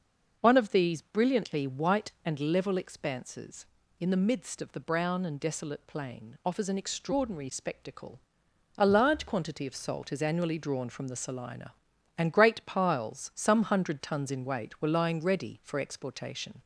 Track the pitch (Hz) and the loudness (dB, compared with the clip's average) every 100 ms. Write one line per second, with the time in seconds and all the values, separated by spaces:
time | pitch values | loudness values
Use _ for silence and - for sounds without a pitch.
0 | _ _ _ _ 226 254 208 196 175 160 | _ _ _ _ 8 8 6 4 4 0
1 | _ 208 247 254 170 156 139 131 165 208 | _ 2 2 2 0 -4 -4 0 2 2
2 | - _ 170 143 147 180 196 185 - - | -2 _ -4 -2 2 2 2 -4 -4 -8
3 | 151 127 - - 107 - - _ _ _ | -6 -6 -8 -14 -14 -16 -20 _ _ _
4 | 175 185 196 254 - - 151 151 131 165 | 0 2 2 0 -4 -10 -10 -10 -2 0
5 | 175 180 180 143 160 156 156 147 - 156 | 0 -2 -4 -4 -4 -6 -8 -10 -10 -10
6 | 135 - 110 127 180 175 190 190 - - | -8 -10 -16 -8 -6 -4 -4 -4 -4 -8
7 | - 277 247 165 135 - - - - - | -2 -2 -2 -6 -8 -6 -8 -8 -14 -14
8 | 123 123 _ _ _ _ _ - 202 208 | -16 -18 _ _ _ _ _ 2 6 8
9 | 269 302 - 202 160 - 135 - - 139 | 6 2 0 -2 -2 -6 -8 -6 -6 -6
10 | - 139 156 170 170 160 147 131 123 - | -6 -2 0 0 0 -2 -2 -4 -4 -8
11 | 135 123 - 127 123 123 131 _ _ _ | -8 -8 -8 -8 -10 -12 -14 _ _ _
12 | _ - 165 202 226 220 - 196 185 143 | _ -2 2 8 6 6 -4 0 2 2
13 | 110 135 - - - 220 208 202 180 143 | -2 -8 -14 -2 4 4 4 2 2 -4
14 | - 147 135 135 127 131 110 - 156 170 | -4 -4 -2 -4 -4 -6 -6 -4 0 2
15 | 165 165 165 190 110 110 - 143 - - | 2 0 0 0 -4 -12 -6 -4 -4 -8
16 | 135 - 127 127 - 127 | -10 -8 -10 -8 -10 -12